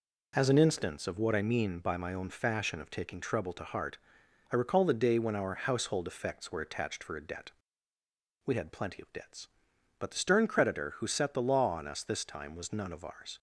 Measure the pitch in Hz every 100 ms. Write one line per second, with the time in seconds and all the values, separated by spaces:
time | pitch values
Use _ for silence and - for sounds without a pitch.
0 | _ _ _ 135 135 139 160 - 90 76
1 | - 90 110 107 104 120 104 87 92 87
2 | 90 92 92 - 120 110 101 80 - -
3 | 87 90 - 117 90 - 90 104 73 -
4 | _ - _ _ _ 123 123 190 185 117
5 | 120 117 113 104 95 92 - 123 - 98
6 | 87 - 95 - - 80 78 - 76 -
7 | - 78 73 - - _ _ _ _ _
8 | _ _ _ _ - 117 80 - 98 -
9 | - - - - - _ _ _ _ _
10 | 98 - - 196 220 - 113 82 73 -
11 | 110 - 143 135 123 135 120 82 73 71
12 | - 110 - 73 71 80 87 107 92 78
13 | 76 - - -